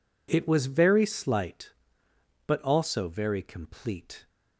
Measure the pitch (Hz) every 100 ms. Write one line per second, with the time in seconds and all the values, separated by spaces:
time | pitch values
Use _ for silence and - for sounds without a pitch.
0 | _ _ - 160 160 160 131 139 175 208
1 | 208 - - 107 87 - - _ _ _
2 | _ _ _ _ - 147 135 156 156 117
3 | 90 87 107 101 - 90 78 - 120 90
4 | - - _ _ _